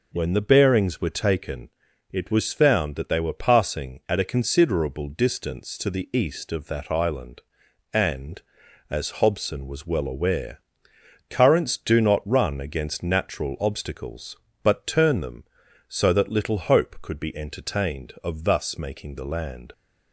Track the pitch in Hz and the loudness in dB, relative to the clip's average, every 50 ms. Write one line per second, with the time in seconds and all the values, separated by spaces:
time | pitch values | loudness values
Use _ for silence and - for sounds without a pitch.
0 | _ _ - 87 82 85 90 104 101 - 135 139 143 131 127 110 98 92 82 - | _ _ -4 -2 -2 0 0 -2 4 6 6 8 8 6 6 4 4 2 -2 -2
1 | 90 82 - - - 104 98 90 - - 71 62 58 - _ _ _ _ _ _ | -4 -4 -4 0 0 2 0 0 -2 -8 -10 -10 -12 -18 _ _ _ _ _ _
2 | _ _ - 95 87 - 110 110 - - - _ 151 143 123 90 78 73 71 82 | _ _ -6 -6 -4 0 0 0 0 -2 2 _ 4 6 6 4 0 -2 -4 -6
3 | 78 - 82 82 82 80 76 _ - - 120 117 98 - - 80 69 65 65 - | -2 -2 0 0 0 -2 -4 _ 2 4 4 4 4 2 -6 -8 -8 -10 -12 -16
4 | _ - 92 90 92 - - 123 117 - - 175 170 143 104 85 80 73 69 - | _ -2 -2 -2 0 0 0 -2 0 2 4 4 4 4 4 0 0 0 -2 -6
5 | 73 71 73 - 120 123 - - - 71 65 64 - - - - - 104 90 92 | -8 -8 -2 0 0 0 0 -4 -8 -8 -8 -8 -12 -14 -12 -6 -6 -4 -4 -4
6 | - _ - 131 98 73 - - - - 82 80 73 - 76 71 67 - 78 80 | -6 _ -2 -2 -2 -2 -6 -10 -10 -8 -8 -8 -6 -6 -8 -8 -4 -2 -2 0
7 | 85 85 76 65 62 62 60 - _ _ _ _ _ _ _ _ _ _ - 110 | 0 0 -2 -4 -10 -14 -18 -20 _ _ _ _ _ _ _ _ _ _ -2 0
8 | 101 85 71 65 67 71 92 - _ _ _ _ - - - _ _ _ 71 76 | 0 0 -2 -4 -8 -12 -12 -14 _ _ _ _ -20 -20 -20 _ _ _ -4 -4
9 | 73 - - - 113 110 104 - - - 78 67 67 67 69 71 - 85 82 78 | -4 -6 0 2 2 2 2 0 -8 -8 -8 -8 -8 -8 -10 -10 -6 -4 -4 -2
10 | 71 67 65 69 82 92 90 73 64 55 55 _ _ _ _ _ _ _ _ _ | -2 -4 -4 -2 0 0 0 -2 -4 -8 -12 _ _ _ _ _ _ _ _ _
11 | _ - _ _ _ _ - - 127 135 156 175 - - - - _ - 117 117 | _ -20 _ _ _ _ 4 6 6 6 6 4 2 -2 -6 -8 _ 2 4 4
12 | 110 104 101 - - 98 120 131 110 78 71 69 69 71 78 80 78 76 - - | 6 4 4 2 2 2 2 2 2 2 -2 -4 -8 -4 -4 -4 -4 -4 -6 -6
13 | - 87 92 95 - - - - 78 69 67 - 101 107 104 - - - 76 - | -2 0 0 0 -2 -4 -8 -6 -4 -4 -4 -2 -2 -2 -2 -4 -8 -10 -8 -8
14 | - 62 57 58 - - - _ _ _ _ _ _ 107 104 - _ - - 160 | -10 -12 -12 -14 -16 -18 -18 _ _ _ _ _ _ 2 2 2 _ -2 2 4
15 | 160 156 139 95 71 64 60 58 - _ _ _ _ _ _ _ _ _ - - | 4 4 4 0 -2 -6 -10 -14 -20 _ _ _ _ _ _ _ _ _ -4 2
16 | - 95 87 101 98 - 110 107 - - 110 95 - - 139 107 67 _ - - | 2 4 4 4 2 2 0 -2 0 0 -4 -4 2 4 4 4 4 _ -10 -12
17 | - - 85 76 - 78 - 76 76 73 - - 76 - - 101 101 85 71 67 | -8 -8 -8 -6 -6 -6 -6 -6 -8 -8 -10 -10 -12 -6 -4 -2 -2 -2 -4 -6
18 | 64 - - - - 85 82 78 80 101 92 76 - - - - 80 69 69 - | -12 -14 -16 -8 -6 -6 -6 -2 0 2 2 2 0 -6 -8 -6 -8 -8 -8 -10
19 | - 73 69 65 65 69 78 85 80 73 64 62 60 - - _ _ _ _ _ | -12 -12 -10 -8 -6 -6 -4 -4 -4 -6 -8 -12 -14 -18 -20 _ _ _ _ _
20 | _ _ | _ _